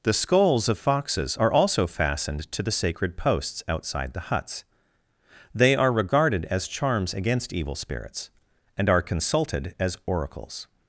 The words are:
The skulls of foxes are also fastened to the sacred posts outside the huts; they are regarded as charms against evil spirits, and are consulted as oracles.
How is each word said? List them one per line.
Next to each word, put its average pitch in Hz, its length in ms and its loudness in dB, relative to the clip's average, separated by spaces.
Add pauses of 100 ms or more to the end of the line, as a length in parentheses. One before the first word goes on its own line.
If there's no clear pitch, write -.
The 110 100 2
skulls 180 540 4
of 110 120 0
foxes 139 580 -2
are 107 160 2
also 143 340 4
fastened 73 680 -2
to 101 100 -4
the 107 80 -2
sacred 87 460 -2
posts - 500 0
outside 67 460 -4
the - 180 -8
huts; - 320 -6 (920)
they 127 220 6
are 131 160 4
regarded 113 540 2
as 95 240 -2
charms 113 440 -2
against 120 380 -2
evil 73 240 -4
spirits, - 540 -10 (480)
and 98 100 2
are 90 140 6
consulted - 760 -2
as 92 280 -2
oracles. - 640 -4 (200)